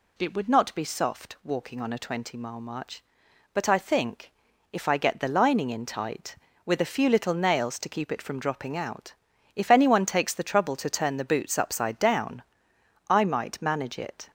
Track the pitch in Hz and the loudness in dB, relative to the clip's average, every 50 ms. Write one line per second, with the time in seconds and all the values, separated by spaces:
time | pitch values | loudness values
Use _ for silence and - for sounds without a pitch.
0 | _ _ _ _ 185 170 - 202 202 208 269 - - - - 175 156 - - - | _ _ _ _ -6 -4 -4 -6 -2 4 4 4 4 2 -4 -6 -6 -6 -2 0
1 | 165 123 113 - - - - _ _ 151 143 127 - - 127 123 120 113 117 120 | 0 -2 -2 -4 -14 -20 -20 _ _ -6 -6 -6 -6 -8 -8 -8 -6 -6 -6 -8
2 | - - 127 120 117 - - 120 120 117 117 117 117 117 117 127 - - - - | -6 -6 -6 -6 -6 -10 -10 -10 -10 -10 -10 -10 -10 -10 -10 -10 -10 -12 -14 -18
3 | _ _ _ _ _ _ _ _ _ _ _ 202 - - 196 190 - - 311 269 | _ _ _ _ _ _ _ _ _ _ _ -2 2 4 2 2 2 0 0 0
4 | - 117 - _ - - _ _ _ _ _ _ _ _ - - - 151 143 143 | 0 -2 -6 _ -20 -20 _ _ _ _ _ _ _ _ -10 -4 0 0 0 2
5 | - 135 - - - 131 139 185 226 277 285 214 139 123 117 110 120 - - - | 2 0 0 0 -4 0 2 4 4 4 4 2 0 -2 -4 -6 -8 -8 -6 -6
6 | 107 110 - - _ - - _ _ _ _ _ _ - 175 - 175 - - - | -6 -6 -8 -12 _ -18 -18 _ _ _ _ _ _ -2 0 0 0 -2 0 2
7 | 269 269 233 214 - 185 170 170 180 185 170 135 120 120 - - - 170 - 160 | 4 4 4 4 2 0 0 2 2 2 2 2 0 -2 -4 -8 -10 -8 -6 -6
8 | 151 - 120 - - - 139 135 123 143 131 _ - 131 143 170 165 123 - - | -4 -4 -6 -8 -6 -8 -8 -4 -2 -4 -4 _ -8 -8 -6 -6 -6 -8 -10 -12
9 | _ - - _ _ _ _ _ _ _ _ - 196 - 240 254 285 269 233 202 | _ -20 -20 _ _ _ _ _ _ _ _ -6 6 8 8 8 10 8 6 6
10 | 190 - - 185 - - - - 175 - - 202 185 156 135 - - 147 - - | 4 2 2 0 0 0 -4 -6 -6 2 2 2 2 2 -6 -4 -4 -4 -2 0
11 | 160 143 139 135 135 - 156 139 - - - 151 - - - - 120 113 113 _ | -2 -2 -2 -2 0 0 0 0 0 -2 -2 -2 -2 -2 -2 -4 -2 -4 0 _
12 | 196 226 233 147 110 - - 123 - _ _ _ _ _ _ _ _ _ _ _ | 2 2 2 2 -2 -6 -10 -14 -16 _ _ _ _ _ _ _ _ _ _ _
13 | _ - 180 208 214 180 143 120 113 - - - 165 156 156 151 135 120 - - | _ 2 4 4 4 2 0 -2 -4 -6 -10 -4 -2 -2 -2 -2 -4 -6 -6 -8
14 | - - - - - - | -10 -10 -12 -16 -20 -18